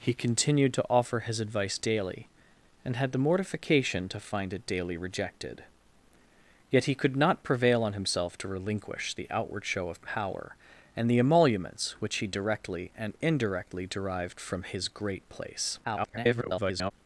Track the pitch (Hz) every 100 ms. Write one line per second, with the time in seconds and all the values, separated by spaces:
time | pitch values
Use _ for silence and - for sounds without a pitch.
0 | - 120 123 113 - 147 139 127 - 123
1 | 120 117 117 110 107 110 98 - 113 110
2 | 92 - - _ _ _ _ _ - 120
3 | 135 131 143 185 190 156 - 151 127 92
4 | 92 104 - 104 95 92 - 92 90 85
5 | 92 92 92 - - - - _ _ _
6 | _ _ _ _ _ _ _ 131 143 131
7 | 143 131 160 - - 127 120 120 110 104
8 | 95 92 87 - 95 95 98 107 - -
9 | - - - 107 107 104 - - 87 82
10 | - 113 98 92 - - - - - -
11 | 117 120 127 165 156 104 85 - - -
12 | 107 - 107 101 101 107 - 87 90 -
13 | 107 - 156 151 110 92 - 90 92 101
14 | 95 92 90 - - 92 - 98 - -
15 | 104 95 - - - - - - 120 104
16 | 104 113 120 120 - 92 95 90 95 _